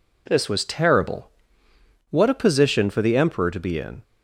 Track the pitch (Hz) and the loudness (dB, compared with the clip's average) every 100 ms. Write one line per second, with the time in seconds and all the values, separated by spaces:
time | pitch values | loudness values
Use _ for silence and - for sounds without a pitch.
0 | _ _ - 156 - 98 - - 165 123 | _ _ -2 -2 0 -4 -4 0 2 4
1 | 87 - - _ _ _ _ _ _ _ | 2 -8 -12 _ _ _ _ _ _ _
2 | _ 147 226 262 214 139 143 - 101 113 | _ 0 0 2 0 2 2 2 0 0
3 | 110 120 160 - 87 90 90 80 62 62 | 0 2 0 0 -4 -2 -6 -6 -8 -14
4 | _ _ | _ _